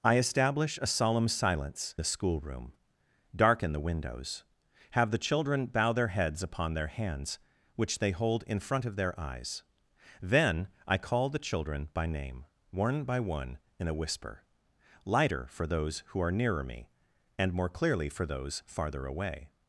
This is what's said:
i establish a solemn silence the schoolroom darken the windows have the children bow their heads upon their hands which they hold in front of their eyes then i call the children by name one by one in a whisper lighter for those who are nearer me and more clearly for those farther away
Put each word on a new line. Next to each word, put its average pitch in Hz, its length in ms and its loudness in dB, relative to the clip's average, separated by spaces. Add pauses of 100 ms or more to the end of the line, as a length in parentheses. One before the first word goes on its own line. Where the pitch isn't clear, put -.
i 117 140 8
establish 139 640 2
a 131 60 0
solemn 113 400 4
silence 82 680 0
the - 140 0
schoolroom 67 640 -2 (640)
darken 110 360 6
the 73 160 0
windows 65 560 -4 (500)
have 120 180 4
the 113 80 2
children 143 480 0
bow 117 260 2
their 120 140 2
heads 87 360 0
upon 82 300 -2
their 78 140 0
hands 76 500 -6 (380)
which - 240 -2
they 101 100 2
hold 113 380 0
in 104 140 0
front 135 260 -2
of 104 80 -6
their 92 260 -2
eyes 64 420 -8 (600)
then 98 460 2 (180)
i 95 100 4
call 123 320 0
the 147 160 -4
children 76 480 -4
by 82 140 -2
name 69 380 -6 (260)
one 120 320 0
by 127 160 -2
one 73 400 -4 (200)
in 82 80 -2
a 80 60 0
whisper 76 520 -6 (600)
lighter 98 460 2
for - 160 -4
those 78 400 0
who 98 140 -2
are 87 100 2
nearer 98 320 0
me 60 260 -10 (480)
and 95 160 2
more 90 160 2
clearly 98 400 0
for 85 160 -2
those 69 400 -6
farther 69 400 -4
away 71 460 -6 (180)